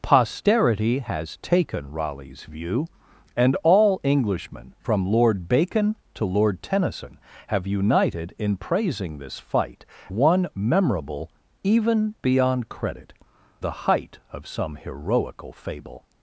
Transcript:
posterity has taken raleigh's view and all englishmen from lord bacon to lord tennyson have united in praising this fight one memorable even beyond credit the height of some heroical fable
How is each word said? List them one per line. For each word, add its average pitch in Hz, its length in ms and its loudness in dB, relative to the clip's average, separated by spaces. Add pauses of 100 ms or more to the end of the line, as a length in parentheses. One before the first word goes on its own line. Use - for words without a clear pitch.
posterity 127 960 2
has 82 380 -6
taken 90 540 -2
raleigh's 69 540 -6
view 82 420 -2 (480)
and 127 280 4
all 196 400 4
englishmen 101 760 -2
from 101 260 0
lord 107 420 2
bacon 208 480 2 (200)
to 113 100 -2
lord 98 360 2
tennyson 151 580 -4 (280)
have 95 180 -2
united 101 720 0
in 104 200 -2
praising 135 600 -2
this 69 220 -12
fight - 460 -2 (240)
one 160 460 4
memorable 98 760 0 (320)
even 214 580 2
beyond 127 480 2
credit - 440 -6 (460)
the 87 120 -2
height - 480 -2 (120)
of 76 160 -12
some 78 300 -4
heroical 73 760 -4
fable 71 520 -12 (180)